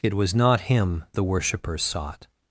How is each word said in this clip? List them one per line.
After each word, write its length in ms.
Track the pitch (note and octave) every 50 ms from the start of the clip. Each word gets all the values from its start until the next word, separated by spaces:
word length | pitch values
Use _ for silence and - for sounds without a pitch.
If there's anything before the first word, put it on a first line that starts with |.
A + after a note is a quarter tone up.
| -
It 120 | A2 G2
was 180 | G2+ G2+ F#2 F#2+
not 280 | A#2 B2 B2 B2 A2+
him 420 | - - B2+ A#2 G2+ F2+ E2+ D#2+ - _ -
the 100 | - G2
worshippers 600 | F#2 F#2+ F2+ - - - F#2+ - - E2 D#2 -
sought. 440 | - - F2 D2 D2 - _ - _ _ _ _ _